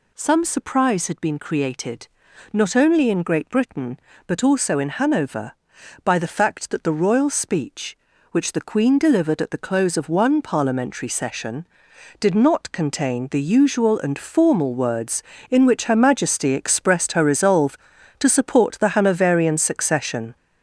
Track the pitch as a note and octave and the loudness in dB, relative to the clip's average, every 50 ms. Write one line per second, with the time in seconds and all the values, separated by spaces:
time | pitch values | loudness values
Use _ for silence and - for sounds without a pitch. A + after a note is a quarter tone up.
0 | _ _ _ - - - D4+ D#4+ E4+ - - - _ - - C4+ C4 C4 A3 F3 | _ _ _ -6 0 2 2 2 2 0 -4 -6 _ -2 -2 0 0 2 0 -2
1 | - - E3+ _ - D#3+ D3+ C#3+ - - E3+ D3 C#3 C3 B2+ - - B2+ A#2 - | -4 -6 -8 _ -4 -4 -4 -6 -6 -4 -2 -2 -2 -2 -6 -8 -10 -12 -12 -12
2 | - _ _ _ _ _ _ - - - - G#3 G#3+ F3+ - B3 C#4+ D#4+ E4+ D#4+ | -16 _ _ _ _ _ _ -20 -16 -6 -2 0 0 2 2 2 4 4 4 4
3 | C#4 A#3 G3+ F3+ E3+ - E3+ D#3 - _ - C4 B3 _ - D3 B2+ A#2+ C3 _ | 2 2 0 0 0 0 -2 -2 -2 _ -2 -2 -2 _ -6 -8 -8 -8 -10 _
4 | _ _ - - _ - F3+ - - C4+ C#4+ B3+ - - F3 C#3+ C#3 C#3+ - - | _ _ -20 -20 _ -6 -4 0 2 2 2 2 0 -2 -2 -2 -2 -4 -4 -2
5 | C4+ D4+ D4+ F#3+ C#3+ C3 - A2 G#2+ A#2+ - _ _ _ _ - - - - - | 0 0 0 0 -2 -4 -6 -10 -10 -10 -16 _ _ _ _ -20 -20 -20 -20 -4
6 | _ G3 F3+ F3 E3+ D#3+ - - G3+ G#3 - - - - - - _ E3+ D#3 D#3 | _ 0 2 2 0 -4 0 0 0 0 0 -6 -10 -8 -8 -4 _ -4 -2 0
7 | E3+ G3 A3+ C4 C#4+ C#4+ - - - _ G#3+ B3 - - _ - - - - _ | 0 2 2 2 2 0 -2 -4 -4 _ -4 -4 -4 -6 _ -14 -14 -14 -14 _
8 | _ _ _ _ _ _ - F3 - - - D#3+ - - - G#3+ A3 B3 C4+ C#4 | _ _ _ _ _ _ -4 -4 -4 -2 -6 -8 -8 -4 -2 0 2 4 2 4
9 | - D#4+ C4+ F#3+ D#3+ D#3 D#3 - - - - - - - F#3+ F#3 F#3+ F3+ E3 D#3+ | 4 4 4 2 2 0 -2 -2 -2 -6 -6 -10 -6 -4 -2 0 0 0 -2 -4
10 | D3 - E3 F#3 A3 C4 D4 D#4 - - - D#3 C#3 C3+ B2+ B2+ B2 - - - | -4 -2 0 0 2 2 2 0 -2 -2 -2 0 0 0 -2 -4 -6 -6 -8 -10
11 | C3+ A#2 - - C3 A#2 - - - A2+ A2+ C#3+ F3 _ _ _ _ _ _ - | -10 -8 -6 -6 -6 -6 -8 -8 -10 -8 -10 -10 -12 _ _ _ _ _ _ -20
12 | - - - _ - G3+ E3+ G#3+ A#3+ D4+ E4+ - - - - - D#3+ C#3+ - - | -20 -20 -10 _ -2 0 2 4 4 4 2 0 -4 -10 -6 -4 -4 -4 -4 -4
13 | D3 C3 B2 A#2+ B2+ C3+ - C#3+ C#3+ D#3 G#3 C4 C#4+ C4+ - B3 A#3 A3 A3 - | -4 -4 -4 -4 -6 -4 -4 -4 -2 2 4 4 4 4 2 0 0 0 0 0
14 | - C#3 C#3+ - - - - D#4+ E4 E4 C#4+ F#3 C#3+ C3 A#2+ B2 B2+ A#2+ A#2 A2+ | -2 -6 -6 -6 -10 -4 0 2 4 4 4 2 0 -2 -2 -2 -2 -2 -2 -2
15 | A#2 - - - _ - - - - _ B3+ B3+ C4 B3+ A3+ - - - A3+ A3 | -4 -6 -8 -8 _ -12 -20 -20 -8 _ 2 4 6 4 4 2 0 0 2 4
16 | B3 C4+ C#4 - F3 D#3 - - - C#3 C3 - _ - - - _ F#3+ F#3 E3 | 4 4 4 2 -2 -4 -2 -2 -2 -2 -2 -2 _ -4 -4 -2 _ 0 0 0
17 | - - - F3 D#3 D3 C#3+ - F#3+ G3 G3 E3 C#3+ C#3 - _ _ _ _ _ | 0 -2 0 2 2 2 2 2 2 2 4 4 2 0 -4 _ _ _ _ _
18 | - - _ _ - C4+ - - - - - C4 G#3 - - - G#3+ G3+ - A3 | -20 -20 _ _ 0 2 2 2 0 4 4 4 4 4 0 -2 -2 0 2 2
19 | G3 G3 F#3 E3+ F#3+ F3+ F3 E3+ E3 D#3+ D#3 D#3 - - - - - - D#3+ C#3+ | 2 2 2 2 2 2 4 2 2 2 0 0 -2 -4 -4 -4 -2 -2 -2 -2
20 | - - - B2 A2+ A2+ A#2 _ _ _ _ _ | -2 -4 -6 -6 -8 -8 -14 _ _ _ _ _